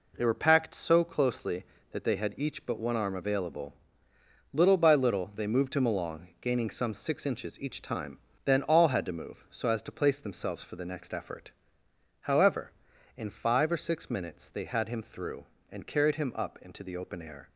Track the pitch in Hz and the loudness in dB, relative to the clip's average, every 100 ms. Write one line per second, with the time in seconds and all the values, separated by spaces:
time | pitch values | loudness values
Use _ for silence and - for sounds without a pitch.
0 | _ - 120 113 160 160 160 - - 170 | _ -2 0 2 4 4 4 -10 4 4
1 | 165 - 131 - 101 90 - _ _ 104 | 4 2 0 0 -4 -4 -8 _ _ -4
2 | - 95 104 101 147 - - 113 113 117 | 0 0 -2 -2 -4 -4 -6 -4 -2 0
3 | 101 95 92 101 87 69 71 - _ _ | 0 -2 -2 -2 -2 -6 -10 -12 _ _
4 | _ _ _ _ _ 143 180 185 165 147 | _ _ _ _ _ 2 4 6 6 6
5 | 127 98 92 104 107 120 135 143 127 101 | 4 0 -4 -4 0 2 2 2 2 2
6 | 87 78 87 _ 123 123 113 - 117 104 | -2 -6 -14 _ -2 -2 -2 -2 -4 -2
7 | - 156 143 120 - - 135 - - 104 | -4 -4 -4 -4 -6 -8 -8 -8 -4 -4
8 | 71 67 _ _ - 135 - 160 160 123 | -4 -12 _ _ 2 2 6 6 6 4
9 | 87 82 71 - - - 120 113 - - | 0 -6 -8 -12 -18 -4 0 0 -4 0
10 | 147 - 107 - 101 85 - 87 90 92 | 0 0 -8 -4 -4 -4 -8 -8 -6 -8
11 | - 87 - 87 - _ _ _ _ _ | -6 -8 -6 -12 -12 _ _ _ _ _
12 | _ _ - 139 190 98 - _ _ _ | _ _ 0 4 4 2 -10 _ _ _
13 | _ - 107 - 117 123 151 165 - - | _ -10 -8 -2 2 2 2 -2 -2 -4
14 | - 107 85 - - 104 90 117 113 117 | -2 -4 -4 -10 -10 -8 -2 -2 -2 -4
15 | - - 85 67 - _ _ 101 - 147 | -8 -8 -6 -6 -14 _ _ -12 -4 0
16 | 151 151 139 113 98 - 90 - 92 90 | 2 0 -4 -4 -6 -6 -16 -12 -8 -6
17 | 90 90 80 71 67 | -6 -8 -8 -12 -16